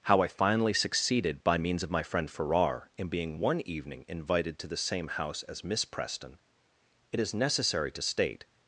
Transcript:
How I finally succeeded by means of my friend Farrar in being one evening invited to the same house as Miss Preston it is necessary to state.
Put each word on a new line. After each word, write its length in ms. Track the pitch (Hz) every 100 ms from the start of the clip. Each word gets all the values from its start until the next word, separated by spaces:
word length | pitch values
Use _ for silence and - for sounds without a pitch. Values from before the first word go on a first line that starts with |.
How 180 | - 98
I 60 | 87
finally 460 | - 98 110 110
succeeded 680 | 101 - - - 123 85 71
by 140 | - 85
means 260 | 85 90
of 80 | 85
my 120 | 87
friend 260 | 80 87 78
Farrar 600 | - 76 85 82 64 - -
in 100 | 92
being 320 | 87 82 80
one 220 | 107 170
evening 440 | - 80 69 65 -
invited 500 | 85 76 87 82 78
to 100 | 80
the 80 | 80
same 320 | - 92 80
house 340 | - 76 -
as 200 | - 78
Miss 200 | 85 110
Preston 540 | - - 64 - 65 69 _ _ _ _ _ _ _
it 80 | -
is 140 | 107
necessary 580 | 107 139 - 127 85 71
to 100 | -
state. 420 | - - 82 - - _